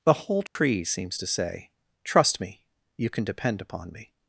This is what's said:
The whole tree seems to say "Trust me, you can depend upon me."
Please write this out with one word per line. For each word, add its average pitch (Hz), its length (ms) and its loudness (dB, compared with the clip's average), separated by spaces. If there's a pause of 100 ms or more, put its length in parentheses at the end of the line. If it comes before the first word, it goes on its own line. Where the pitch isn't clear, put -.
The 160 100 8
whole 202 280 0
tree 127 420 0
seems - 360 -6
to - 80 -8
say - 460 -4 (320)
"Trust - 360 4
me, 98 260 -10 (300)
you 117 140 0
can 107 160 -2
depend 104 340 -2
upon 87 320 -10
me." - 220 -20 (140)